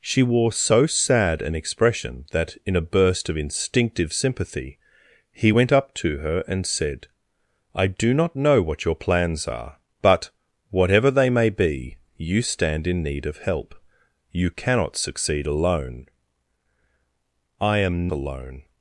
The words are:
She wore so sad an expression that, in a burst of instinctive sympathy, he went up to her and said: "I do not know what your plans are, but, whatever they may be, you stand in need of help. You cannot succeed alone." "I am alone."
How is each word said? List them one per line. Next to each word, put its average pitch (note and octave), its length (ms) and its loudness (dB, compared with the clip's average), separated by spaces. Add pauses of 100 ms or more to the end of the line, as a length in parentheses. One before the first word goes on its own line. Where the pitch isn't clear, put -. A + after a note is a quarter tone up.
She - 200 2
wore A#2 280 2
so A#2+ 360 2
sad G#2 560 0
an D2+ 100 -4
expression D#2 760 -2
that, - 340 -4
in F#2+ 100 -2
a F2 60 4
burst F#2 480 2
of D#2+ 80 -4
instinctive D#2+ 760 -2
sympathy, - 680 -6 (520)
he - 200 4
went A#2+ 240 4
up C3+ 220 2
to D2+ 240 -4
her D#2 280 -2
and F#2 180 -4
said: C#2+ 440 -6 (640)
"I F#2+ 120 0
do A2 260 0
not D#3+ 200 0
know C#3 300 4
what D#2 220 -6
your E2 100 0
plans F2 540 0
are, A#1 280 -10 (240)
but, - 300 4 (400)
whatever G2 400 4
they C3 180 4
may A#2+ 200 4
be, D2 480 -2 (180)
you F#2 280 -2
stand D#2 440 -2
in F2+ 160 0
need C#2+ 240 -4
of D2 120 -8
help. - 360 -4 (560)
You F2 200 -2
cannot A#2+ 440 -2
succeed - 520 -4
alone." D2 600 -2 (1500)
"I G#2 180 2
am F2 340 0
alone." C2+ 540 -8 (180)